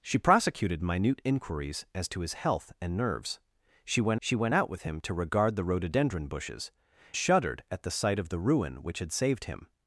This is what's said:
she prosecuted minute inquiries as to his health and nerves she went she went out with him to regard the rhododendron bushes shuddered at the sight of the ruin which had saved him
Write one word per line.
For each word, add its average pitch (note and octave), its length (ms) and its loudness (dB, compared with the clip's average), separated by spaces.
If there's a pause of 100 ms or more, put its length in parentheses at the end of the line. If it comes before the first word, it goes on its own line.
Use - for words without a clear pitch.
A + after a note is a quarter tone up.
she - 160 -2
prosecuted A2+ 640 4
minute F2+ 420 2
inquiries D#2 680 -2
as F2+ 160 -4
to F#2 120 -6
his E2 120 -4
health - 480 -2
and F2 160 -2
nerves G2 420 -2 (460)
she - 160 0
went A2 200 2
she - 160 0
went A2+ 200 2
out F#3+ 160 2
with F2+ 120 -8
him D#2 200 -6
to - 120 -6
regard G#2 420 2
the G2 80 0
rhododendron F2+ 640 0
bushes C#2+ 440 -8 (440)
shuddered B2 540 2
at - 140 -6
the F2 80 -2
sight G2+ 260 2
of F2 120 -4
the F2 100 -2
ruin F#2 380 2
which E2 220 -6
had E2 120 -6
saved C3 320 0
him - 240 -10 (180)